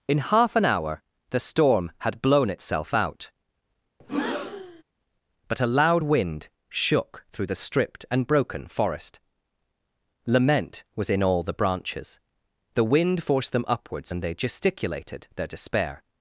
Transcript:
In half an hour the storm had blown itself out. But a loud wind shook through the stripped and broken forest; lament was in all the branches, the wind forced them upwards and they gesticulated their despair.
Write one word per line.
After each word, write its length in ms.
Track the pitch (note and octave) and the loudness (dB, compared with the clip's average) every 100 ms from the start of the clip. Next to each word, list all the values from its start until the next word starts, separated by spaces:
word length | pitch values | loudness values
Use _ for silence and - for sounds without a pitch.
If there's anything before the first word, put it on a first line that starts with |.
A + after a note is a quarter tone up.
| - | 0
In 100 | D3 | -2
half 380 | C3 G#3+ A#3 | 2 4 4
an 100 | A#3 | 2
hour 380 | F3+ G2 D#2 D#2 _ _ _ | 2 2 -2 -6 _ _ _
the 100 | B2+ | -2
storm 520 | - - D3 G#2+ F2 _ | 0 4 6 4 0 _
had 220 | A#2 A2 | -6 -2
blown 280 | C3+ C#3+ A#2 | 2 4 2
itself 440 | - - E2+ D#2 | -2 -4 -4 -2
out. 380 | A#2 F2+ C#2+ - _ _ _ _ _ _ _ - D4 - - - G4+ F4+ E4+ _ _ _ _ _ _ _ | -2 -2 -6 -18 _ _ _ _ _ _ _ -6 -4 -4 -6 -8 -14 -16 -20 _ _ _ _ _ _ _
But 120 | - | -2
a 60 | A#2+ | 0
loud 380 | B2+ D#3+ E3+ | 2 4 2
wind 460 | D3 D3 F2+ D#2 - _ _ | 2 2 0 -4 -10 _ _
shook 560 | - - D3 - - _ | -4 2 0 0 -18 _
through 160 | - F#2+ | -8 -4
the 80 | G2 | -2
stripped 500 | - C#3 A2+ - - | 0 0 -2 -6 -4
and 180 | B2+ B2 | -2 2
broken 400 | D3 B2 D2 C2 | 0 0 -6 -6
forest; 500 | - G#2 D2+ - - _ _ _ _ _ _ _ _ _ _ - | -2 -2 -2 -10 -18 _ _ _ _ _ _ _ _ _ _ 0
lament 580 | B2 C3 C#3+ F2 - _ - | 4 4 2 -2 -12 _ -6
was 120 | G#2 | -2
in 140 | G2 | 2
all 200 | F#2+ F2+ | 2 2
the 140 | E2+ F2 | -2 -2
branches, 640 | G2 F2+ - - - - _ _ _ _ _ | 0 0 -6 -8 -10 -14 _ _ _ _ _
the 100 | - | 0
wind 400 | A2+ D3 F3 F#3 | 4 4 4 0
forced 280 | - C3+ - | 0 0 2
them 120 | B2 - | -2 0
upwards 460 | A#2 - D#2+ - | -4 -4 -8 -4
and 140 | F2 | -4
they 100 | E2+ | -4
gesticulated 960 | E2+ B2+ - F#3+ - F#2+ C#2+ - - - | -2 -4 0 -2 -2 -4 -4 -8 -14 -12
their 120 | - D#2+ | -8 -8
despair. 560 | D2+ - A2 D#2 C#2 _ _ | -6 -4 -2 -2 -8 _ _